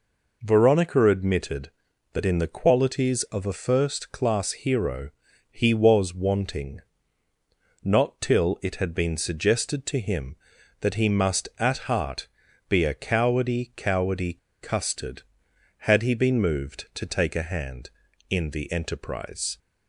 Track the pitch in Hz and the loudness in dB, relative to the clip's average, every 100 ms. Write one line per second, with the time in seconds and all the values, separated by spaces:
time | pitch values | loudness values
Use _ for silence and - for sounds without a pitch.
0 | _ _ _ _ 107 107 120 151 170 139 | _ _ _ _ 4 6 8 6 4 6
1 | 110 95 95 92 - 71 69 _ _ _ | 6 6 2 0 -2 -8 -8 _ _ _
2 | _ - 95 87 82 - 170 127 131 - | _ -4 0 0 -2 0 2 4 2 0
3 | 127 123 - 107 98 92 - 127 139 - | -2 -2 -4 -6 -6 -6 0 0 0 -4
4 | - - 120 107 - - 135 127 80 64 | -12 -4 0 0 -4 -6 -2 0 -2 -4
5 | 69 _ _ _ _ - 117 110 110 107 | -12 _ _ _ _ 0 2 6 6 6
6 | 92 90 95 101 98 78 69 - _ _ | 2 -2 0 0 -2 -6 -8 -12 _ _
7 | _ _ _ _ _ _ _ _ 98 104 | _ _ _ _ _ _ _ _ 0 2
8 | 143 _ - 113 85 - 92 - 92 85 | 2 _ 0 2 2 0 -6 -4 -4 -2
9 | 85 80 - 80 101 117 - 135 - 131 | -2 -2 -6 -2 0 0 -2 -6 -4 -6
10 | 107 87 65 71 _ _ _ _ 104 107 | -2 -4 -6 -16 _ _ _ _ -4 0
11 | 107 101 95 92 - - 120 - - 117 | 2 2 2 -2 -8 -2 -2 -2 -4 -4
12 | 69 65 - _ _ _ _ 95 76 71 | -4 -8 -14 _ _ _ _ 2 2 -2
13 | - 113 120 127 127 120 120 - 101 92 | -2 0 2 0 -2 -4 -6 -6 -2 0
14 | 92 92 87 - _ _ - 107 - - | 0 -2 -4 -6 _ _ -6 -4 -4 -8
15 | 65 - _ _ _ _ _ _ - 107 | -10 -12 _ _ _ _ _ _ 2 2
16 | 117 117 127 127 92 73 69 - - - | 2 0 2 2 2 0 -4 -12 -16 -12
17 | - - 82 82 80 87 67 64 - _ | -6 -2 0 -2 -4 -6 -6 -12 -16 _
18 | _ _ _ 95 78 73 - 85 80 71 | _ _ _ -2 -2 -4 -4 -4 -4 -8
19 | - 60 - - - - _ _ | -8 -10 -10 -8 -10 -10 _ _